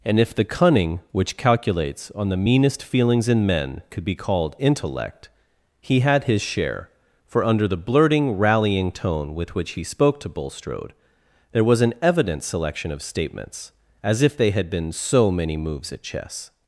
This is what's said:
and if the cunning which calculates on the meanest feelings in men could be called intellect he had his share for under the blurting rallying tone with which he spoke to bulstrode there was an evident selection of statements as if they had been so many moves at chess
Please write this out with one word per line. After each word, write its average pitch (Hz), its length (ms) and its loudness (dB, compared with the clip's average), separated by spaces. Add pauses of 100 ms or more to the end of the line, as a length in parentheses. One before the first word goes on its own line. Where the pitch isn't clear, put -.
and 107 160 2
if 113 140 2
the 113 120 0
cunning 92 540 2 (120)
which - 260 -2
calculates 87 760 -2
on 101 140 -2
the 95 200 0
meanest 135 360 2
feelings 120 440 2
in 117 180 2
men 78 460 -2
could 90 140 -10
be 98 100 -2
called 85 420 -2
intellect 73 720 -2 (520)
he 131 200 2
had 143 240 2
his 107 160 2
share 67 480 -6 (380)
for 120 160 0
under 110 240 2
the 92 100 -2
blurting 143 600 2
rallying 104 560 2
tone 78 420 -4
with 85 200 -6
which 87 160 -4
he 85 120 -8
spoke 143 380 0
to - 80 -10
bulstrode 69 640 -10 (580)
there 110 140 2
was 117 160 4
an 117 200 4
evident 160 420 0
selection 80 480 -4
of 71 120 -8
statements - 680 -8 (300)
as 110 200 2
if 147 140 2
they 110 140 2
had 92 200 -2
been 82 220 -4
so 113 380 2
many 80 260 -2
moves 78 340 -6
at - 120 -14
chess - 480 -12 (180)